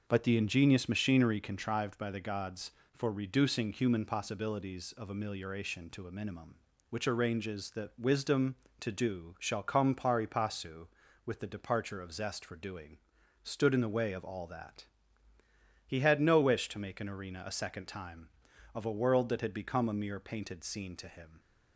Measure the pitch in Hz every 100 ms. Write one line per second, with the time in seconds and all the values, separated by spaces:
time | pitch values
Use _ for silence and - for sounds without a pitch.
0 | _ 117 - 113 107 131 143 131 - 107
1 | - 135 120 104 - 98 - 107 104 -
2 | 104 98 98 101 95 90 - _ _ -
3 | 117 101 98 135 139 - 107 - 127 113
4 | 107 110 - 104 110 104 95 92 - -
5 | 101 101 104 98 95 98 98 90 85 -
6 | 90 92 107 85 78 71 _ _ _ 117
7 | - 120 120 113 107 104 - 113 107 -
8 | 120 139 139 135 131 131 _ _ - 101
9 | 120 92 82 90 - 107 - 139 135 131
10 | 127 120 107 117 110 - 85 80 82 _
11 | _ _ - 110 104 107 - 117 - 101
12 | 87 78 107 - - 85 98 90 76 -
13 | _ _ _ _ - - 147 131 113 107
14 | 110 92 90 95 85 85 - - - _
15 | _ _ _ _ _ _ _ _ _ 131
16 | 151 147 156 160 135 117 - 104 101 -
17 | 101 98 95 92 95 - 95 - 92 104
18 | 90 82 78 _ _ - - 117 110 104
19 | 123 127 120 120 110 101 98 127 113 104
20 | 104 98 - 110 101 90 - 107 95 87
21 | 90 - 80 82 _ _ _